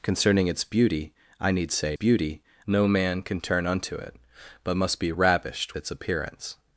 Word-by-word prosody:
Concerning 100 -1 +3
its 85 - -1
beauty 105 -10 +1 0.3
I 95 - +1
need 85 -4 -1
say 75 0 0
beauty. 80 -4 +1 0.2
No 100 0 +3
man 95 -2 +2
can 95 -4 -5
turn 90 +1 0
unto 90 +1 -2
it, - - -11 0.5
but 90 0 -2
must 95 -1 0
be 85 -2 -1
ravished 90 +1 +1
its - - -6
appearance. - - -6
90 Hz, 170 wpm, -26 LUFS, 85-100 Hz, 0.5 s, Concerning